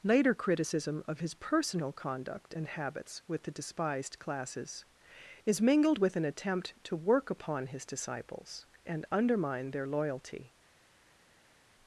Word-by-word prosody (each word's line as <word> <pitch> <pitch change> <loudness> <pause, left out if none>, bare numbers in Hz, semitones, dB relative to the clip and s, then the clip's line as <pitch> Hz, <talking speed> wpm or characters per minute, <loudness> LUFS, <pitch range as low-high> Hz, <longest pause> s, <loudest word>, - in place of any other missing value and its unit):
Later 250 +5 +7
criticism 160 -5 0
of 155 -1 -4
His 165 -2 -4
personal 180 - +1
conduct 130 +1 -7
and 160 -2 -5
habits 140 -5 -6
with 160 -2 -3
the 170 - -6
despised 150 -2 -4
classes 135 -4 -6 0.6
is 215 -2 +3
mingled 300 +5 +7
with 190 -1 +4
an 165 -3 +1
attempt 185 +5 -2
to 180 - -4
work 225 - +4
upon 150 -7 -3
His 135 0 -9
disciples 140 - -7 0.2
and 160 -2 -4
undermine 170 - +2
their 135 -1 -3
loyalty. 145 -2 -3
160 Hz, 130 wpm, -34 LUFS, 140-195 Hz, 0.6 s, Later